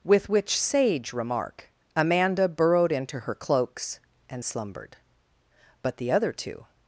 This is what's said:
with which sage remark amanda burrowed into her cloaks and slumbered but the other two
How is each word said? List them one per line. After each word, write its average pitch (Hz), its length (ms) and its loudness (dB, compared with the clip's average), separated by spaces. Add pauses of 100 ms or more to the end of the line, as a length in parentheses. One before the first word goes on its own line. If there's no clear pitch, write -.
with 196 260 4
which 202 300 2
sage 208 540 0
remark 120 580 -6 (240)
amanda 180 520 2
burrowed 170 440 2
into 135 300 -4
her 107 140 -6
cloaks - 640 -2 (280)
and 123 160 -10
slumbered - 560 -10 (880)
but 127 140 -6
the 120 120 -6
other 185 220 0
two - 360 -12 (200)